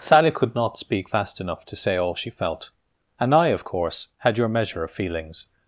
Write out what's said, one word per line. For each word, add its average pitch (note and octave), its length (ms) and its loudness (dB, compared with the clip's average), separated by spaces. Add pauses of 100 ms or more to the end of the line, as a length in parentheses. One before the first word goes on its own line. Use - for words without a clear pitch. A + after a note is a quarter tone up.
Sally D#3+ 300 6
could A#2+ 240 -2
not A#2 220 0
speak G2 300 -4
fast - 360 -4
enough F2+ 240 -6
to - 100 -12
say F#2+ 220 0
all F2+ 180 0
she - 160 -8
felt. - 400 -6 (480)
And B2+ 160 2
I, E3 140 6
of F#2+ 160 0
course, F2 420 -4 (120)
had A#2 200 2
your A#2 80 2
measure G#2+ 380 -2
of - 80 -10
feelings. E2 540 -6 (200)